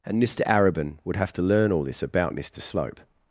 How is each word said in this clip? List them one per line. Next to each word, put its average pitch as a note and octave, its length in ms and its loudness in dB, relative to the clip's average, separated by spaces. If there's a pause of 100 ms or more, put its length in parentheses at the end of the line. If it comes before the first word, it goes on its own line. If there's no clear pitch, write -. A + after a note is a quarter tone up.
And A2 160 -2
Mister - 260 2
Arabin E2 600 2
would F2+ 100 -4
have F2+ 180 -2
to F2+ 100 -2
learn G#2 280 4
all D#2+ 120 0
this C2+ 180 -4
about E2+ 320 -2
Mister - 260 -10
Slope! - 420 -6 (300)